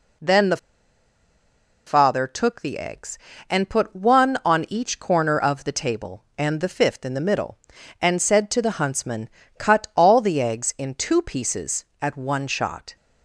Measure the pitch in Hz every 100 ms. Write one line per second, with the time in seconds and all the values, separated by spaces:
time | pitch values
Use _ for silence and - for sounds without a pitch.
0 | _ _ 156 196 196 165 _ _ _ _
1 | _ _ _ _ _ _ _ _ - 147
2 | 139 127 131 - 233 - 147 - - -
3 | - - - - - 185 190 220 208 185
4 | 208 262 262 262 - 160 - 214 247 -
5 | - 170 156 151 139 143 - - 139 110
6 | 95 92 _ - 151 156 180 - - -
7 | 131 131 175 185 90 - _ - - -
8 | 175 180 - 214 208 240 - 190 143 131
9 | 135 113 110 _ _ _ - 214 - -
10 | 175 240 208 151 120 113 - - 135 131
11 | - 330 339 135 117 98 73 - _ _
12 | 143 139 131 139 139 - 104 80 - -
13 | _ _